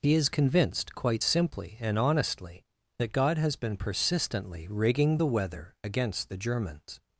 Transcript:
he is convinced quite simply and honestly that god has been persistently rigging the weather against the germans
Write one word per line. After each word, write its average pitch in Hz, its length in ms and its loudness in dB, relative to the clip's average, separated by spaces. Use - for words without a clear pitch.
he 147 140 4
is 151 140 2
convinced 139 640 2
quite 113 280 0
simply 113 600 0
and 110 180 0
honestly 120 640 0
that 117 120 -2
god 139 260 2
has 156 200 0
been 107 200 -4
persistently 98 920 -4
rigging 123 500 4
the 160 100 2
weather 95 560 -2
against 107 460 -4
the 98 80 -8
germans 98 640 -4